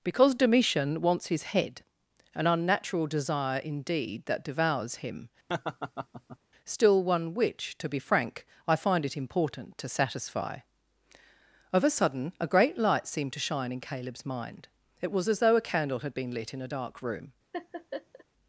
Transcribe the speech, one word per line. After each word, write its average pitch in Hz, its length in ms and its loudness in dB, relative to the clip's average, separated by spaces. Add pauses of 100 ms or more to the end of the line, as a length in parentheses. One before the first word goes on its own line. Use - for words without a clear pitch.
"Because 254 300 6
Domitian 220 640 4
wants 175 280 2
his 165 160 0
head. - 400 -2 (500)
An 156 140 0
unnatural 170 580 2
desire 143 540 0
indeed 143 680 -4
that - 180 -2
devours 139 520 0
him; - 340 -10 (1400)
still 196 380 4
one 170 320 0
which, - 420 -2
to 160 120 -6
be 139 100 -2
frank, - 480 -2 (200)
I 160 100 4
find 175 280 2
it 135 100 -4
important 139 600 -4
to 131 120 -8
satisfy." - 720 -2 (1120)
Of 185 120 4
a 294 80 4
sudden 135 500 0
a 170 60 -2
great 226 320 4
light 196 280 2
seemed 139 260 -4
to - 120 -6
shine 131 260 -4
in 127 80 -6
Caleb's 127 460 -10
mind, 120 440 -8 (340)
it 175 80 -4
was 190 180 0
as 208 100 0
though 226 160 6
a 226 60 4
candle 143 380 -2
had 143 160 -8
been 127 160 -4
lit 120 240 -6
in 131 80 -8
a 127 100 -8
dark 131 300 -8
room. 117 320 -6 (1160)